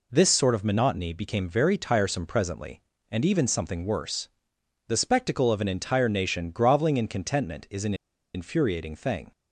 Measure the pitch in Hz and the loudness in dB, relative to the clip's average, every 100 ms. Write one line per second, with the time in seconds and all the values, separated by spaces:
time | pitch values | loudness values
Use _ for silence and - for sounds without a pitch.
0 | _ 123 185 - 131 113 107 101 131 90 | _ 4 4 4 4 2 2 2 2 0
1 | 85 82 101 104 90 107 156 202 - 117 | -6 -6 -4 -2 -2 2 2 0 2 2
2 | 98 - 85 120 87 80 69 - _ _ | 2 -2 -2 -2 -2 -6 -10 -14 _ _
3 | _ 110 160 190 123 - 92 85 92 95 | _ -2 0 2 0 -2 -4 -6 -2 -4
4 | 73 - - _ _ _ _ _ - 113 | -4 -10 -10 _ _ _ _ _ -4 -2
5 | - 247 202 143 120 104 104 92 - 131 | 0 0 0 0 2 2 0 -2 0 0
6 | 123 101 95 - 85 82 120 143 160 135 | 2 2 0 -2 -6 2 4 4 2 0
7 | 110 107 90 143 90 76 - 98 107 98 | -2 -4 -2 -2 -2 -8 -10 -6 -4 -4
8 | _ _ _ 90 85 165 123 85 78 78 | _ _ _ -10 -4 0 0 -2 -6 -6
9 | 135 92 55 _ _ | -6 -6 -8 _ _